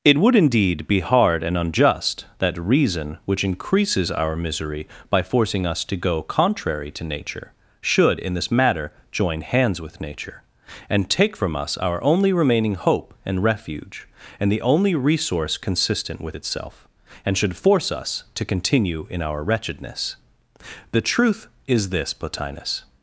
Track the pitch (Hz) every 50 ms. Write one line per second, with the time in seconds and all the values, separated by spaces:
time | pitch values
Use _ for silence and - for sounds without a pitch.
0 | _ 147 143 143 180 247 247 220 170 139 113 110 101 92 87 76 78 - 104 95
1 | 85 - 127 127 110 90 82 82 82 85 90 87 85 82 80 117 143 135 87 71
2 | - - - - - - _ _ 95 90 80 85 85 92 123 156 147 107 87 82
3 | 76 76 78 - _ - 98 - - 98 90 - - - - 202 208 196 - 98
4 | 87 92 87 82 80 80 80 80 85 82 78 - 78 76 76 78 78 - - -
5 | - _ - 92 90 - - 123 113 - - 98 92 87 80 - - - 101 90
6 | - 90 85 80 - - - - 170 196 208 - - 85 76 73 73 73 - -
7 | 82 80 76 76 - - - - - - _ _ _ _ _ _ - - - -
8 | 175 127 90 - - 92 90 87 82 - 113 120 131 127 98 80 76 73 _ -
9 | _ _ - - 101 87 80 80 80 - - 127 131 113 90 78 80 78 - -
10 | 82 73 71 - - - - - _ _ _ _ _ - - - - - 104 101
11 | 95 - - - 196 220 - - 104 87 78 71 71 - - - - 90 87 -
12 | - 143 165 190 196 196 185 175 160 131 120 113 110 110 98 90 - 165 135 85
13 | - _ - _ _ 101 95 92 95 110 107 101 - - 76 73 - 98 - -
14 | - _ _ - - - - - 101 101 104 107 - 123 139 170 202 202 180 143
15 | 123 143 165 156 - - 92 82 78 76 - - - 104 92 - - - 107 -
16 | - - - - 82 80 78 80 - - - - - - - - - _ _ _
17 | _ - - - _ 98 98 - - 95 87 - - 190 202 175 - - 80 65
18 | 67 - - - - _ _ - 104 - 101 92 - - - 131 104 90 82 80
19 | - - 87 87 80 76 76 73 76 92 113 110 - - 76 71 71 - - -
20 | - - - _ _ _ _ _ _ _ _ _ - - - - - _ - 117
21 | - - - - 247 233 208 - - - _ _ _ - 127 113 101 92 90 82
22 | 71 - - _ - 76 - - 73 71 71 73 - - - - - _ _ _